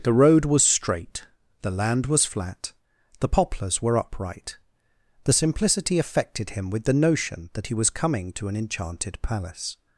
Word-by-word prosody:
The 120 -3 +3
road 150 +5 +7
was 145 -2 +6
straight, - - +1 0.3
the 105 - -4
land 110 +7 -1
was 150 0 +5
flat, 95 -3 -8 0.5
the - - -1
poplars 95 +2 -1
were 115 0 +2
upright. 95 -5 -7 0.7
The - - +3
simplicity 185 +2 +2
affected 110 -7 -3
him 95 -2 -7
with 110 +1 -5
the 130 - +2
notion 140 - 0
that 105 -1 -7
he 115 - -5
was 110 -1 +3
coming 125 - -3
to 105 - -7
an 100 - -6
enchanted 85 -5 -6
palace. 95 -7 -7
110 Hz, 160 wpm, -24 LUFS, 95-145 Hz, 0.7 s, road